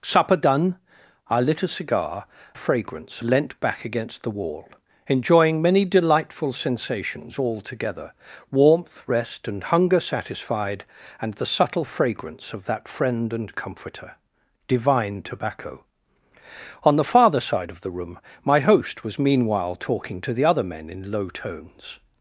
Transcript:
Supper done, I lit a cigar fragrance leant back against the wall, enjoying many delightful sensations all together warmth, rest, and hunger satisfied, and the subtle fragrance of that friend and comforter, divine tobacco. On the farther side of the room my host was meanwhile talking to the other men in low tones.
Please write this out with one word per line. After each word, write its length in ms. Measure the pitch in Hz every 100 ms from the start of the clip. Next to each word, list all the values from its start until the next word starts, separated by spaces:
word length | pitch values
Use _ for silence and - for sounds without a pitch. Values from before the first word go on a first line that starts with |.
Supper 320 | - 185 165
done, 420 | 180 143 135 185 180 _ _ _ _ _
I 140 | 117
lit 200 | 127 160
a 60 | 180
cigar 580 | - 151 107 78 92 - - -
fragrance 720 | - - 127 101 78 80 -
leant 360 | 117 131 170 -
back 260 | 117 -
against 380 | 117 117 117 -
the 80 | 117
wall, 380 | 104 85 76 - - _ _ -
enjoying 520 | 131 120 170 160 160
many 240 | 170 190
delightful 680 | 190 185 165 156 151 - 143
sensations 840 | 127 143 120 - 110 - 123 - -
all 240 | 127 110
together 520 | - 113 110 87 76 _ - - _
warmth, 520 | 135 147 165 175 - -
rest, 420 | 120 117 - -
and 120 | 101
hunger 380 | - 170 180 180
satisfied, 880 | - 127 - - - 110 101 98 - - - -
and 140 | 113
the 100 | 101
subtle 380 | 101 - 175 175
fragrance 720 | 147 - 135 104 80 78 -
of 120 | 104
that 220 | 98 110 -
friend 460 | - 131 117 113
and 240 | 117 107 -
comforter, 580 | 98 95 - - - - _ _ _ _ -
divine 520 | 127 123 131 104 101
tobacco. 640 | - 117 110 - - - _ _ _ _ _ _ - - - -
On 100 | 151
the 160 | 147 143
farther 300 | 240 233 143
side 280 | - 101 90
of 120 | 82
the 100 | 95
room 260 | 87 87 90 - -
my 160 | 139 147
host 420 | 143 214 - -
was 160 | 110 101
meanwhile 560 | 139 135 113 104 87
talking 460 | 90 - 110 - 95
to 120 | 110
the 120 | 120
other 180 | 151 156
men 260 | 92 80 80
in 220 | 92 95
low 180 | 104 95
tones. 680 | - 104 80 78 _ - - _ _